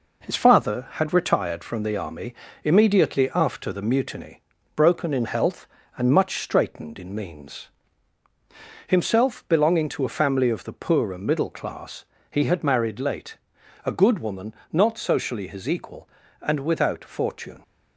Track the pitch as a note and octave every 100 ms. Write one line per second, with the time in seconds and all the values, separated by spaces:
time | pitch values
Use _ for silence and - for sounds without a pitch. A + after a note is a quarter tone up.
0 | _ _ - - B3 F#3 A#2+ A2 - -
1 | D3+ F3+ - B2+ F2+ E2+ - A2+ G#2+ G2+
2 | D#2+ E2 G#2 - - - D3+ F#3 A3 G3
3 | D3 - C3 F3+ D3+ - - F#2+ G#2 C3+
4 | C3 F#2+ D#2 - _ _ _ - D#3 F3
5 | E3+ C3+ A#2 A#2+ D#3 - - _ _ -
6 | B2 D#3+ F#3+ - - F#3+ A#2 - D#2 D#2
7 | F2+ G#2 F#2 D2+ C#2 - - _ _ _
8 | _ _ _ _ _ - - - - F3+
9 | - A3+ B3+ - _ D#3 D3+ F3 D3+ -
10 | B2+ - D3 C3+ B2+ A2 - - - D#3+
11 | G#2+ F2+ G#2 D#3 A2 - G2 - - -
12 | _ _ _ - C3 F3+ D3 B2 A2+ G#2
13 | C#3 F#2+ - - _ _ - - - G2+
14 | G#3 G3 A2 F#2+ G2+ - _ D#3 A3 A3+
15 | - D3 - A2+ F2+ F#2+ G#2 E3+ - D#2
16 | - _ _ _ - D3+ C#3+ E3 C3+ F2
17 | - - A#2+ - - - _ _ _